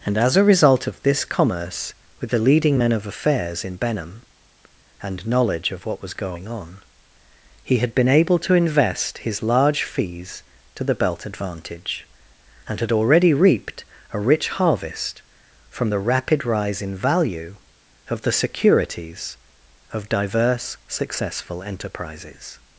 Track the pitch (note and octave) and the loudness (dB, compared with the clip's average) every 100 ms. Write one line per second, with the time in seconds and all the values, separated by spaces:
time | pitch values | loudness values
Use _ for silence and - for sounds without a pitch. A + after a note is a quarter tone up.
0 | - G#2 B2 D#3+ G3+ F#3 D3 B2+ - - | -2 0 2 4 4 6 6 6 0 0
1 | C#3 C#3 - - C#3 F2 F2 - - - | 0 0 -2 0 0 0 -6 -8 -12 -14
2 | _ - A2+ A#2 A#2 D3+ D3+ C3+ A#2 A2+ | _ -12 -2 2 4 4 4 2 2 0
3 | G#2 - D3+ C3+ F2 F2 F#2+ F#2 A#2+ G#2+ | -4 -2 0 0 -2 -6 -8 -4 -4 -4
4 | D#2+ G#2 _ _ _ _ _ _ _ _ | -8 -14 _ _ _ _ _ _ _ _
5 | G2+ F2+ G2+ B2 A#2 E2 - F2 A2 G#2 | -8 -6 0 2 2 0 -4 -6 -8 -8
6 | F#2 - F#2+ F2 G2 A#2 E2+ F#2+ _ _ | -8 -8 -8 -8 -10 -10 -12 -16 _ _
7 | _ _ _ _ _ - - A#2+ A#2 C3 | _ _ _ _ _ -20 0 2 2 2
8 | B2 C#3+ E3 F3 - F3+ E3+ D3 G#2+ - | 4 4 4 2 4 2 4 2 2 0
9 | - - - G#2 A2 B2 C#3+ D3 - - | -8 -6 -6 -4 2 4 2 0 -4 -4
10 | F#2 F2 F2+ - - _ _ - C3 A#2 | -4 -6 -12 -16 -20 _ _ -6 -4 0
11 | G#2 G2+ - G2 F#2+ E2 - E2+ - - | 0 -2 -10 -8 -8 -8 -12 -12 -10 -10
12 | - - _ _ _ - - G2+ A2+ A2 | -12 -20 _ _ _ -20 -8 -4 0 2
13 | A2 E3 F3 C#3+ F#3 G#2+ - - - - | 4 6 6 6 6 4 -2 -16 -20 -20
14 | - G#2+ G#2 D3+ - - - A2 D#2 - | -10 -4 2 2 0 0 2 2 -4 -8
15 | - - _ _ _ _ _ - A2+ G2+ | -10 -12 _ _ _ _ _ -4 -2 0
16 | G2+ B2+ - D3+ B2 A2 G#2 G2+ G2 F#2+ | 0 -2 0 -2 0 0 -2 -4 -6 -2
17 | C3 F3 C#3 E2 E2 G2+ _ _ _ _ | 0 2 0 -2 -10 -14 _ _ _ _
18 | - A2+ - - B2 - G#3 C3+ E2+ - | -8 -4 -2 -2 -4 2 4 4 2 -6
19 | E2 F2 - - _ _ _ _ _ A2+ | -10 -12 -14 -14 _ _ _ _ _ -10
20 | G#2 G2+ G2+ A2+ A#2+ B2 - - _ - | -2 -2 0 2 2 0 -6 -14 _ -8
21 | - - F#2+ - - F2 G2 G2 G2 - | -6 -4 -6 -6 -8 -8 -8 -8 -8 -8
22 | E2 D#2 D#2+ - - - _ | -10 -10 -16 -18 -18 -20 _